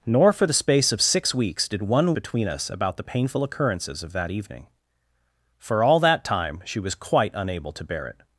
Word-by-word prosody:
Nor, 180 - +6
for 195 -1 +2
the 150 - -2
space 140 -4 +4
of 110 - 0
six 185 -6 +4
weeks 115 -10 -1
did 105 0 -6
one 125 - +2
between 115 -8 -3
us - - -5
about - - -4
the - - -9
painful 130 +2 -3
occurrences 105 - -3
of 85 +1 -13
that 90 -2 -4
evening. 95 -12 -10 0.9
For 110 - -1
all 155 +6 +6
that 165 -1 +4
time 85 -6 -3
she 110 - -6
was 95 -3 -4
quite - - 0
unable 95 -3 -6
to - - -12
bear - - -7
it. - - -16
115 Hz, 210 wpm, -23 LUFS, 95-140 Hz, 0.9 s, Nor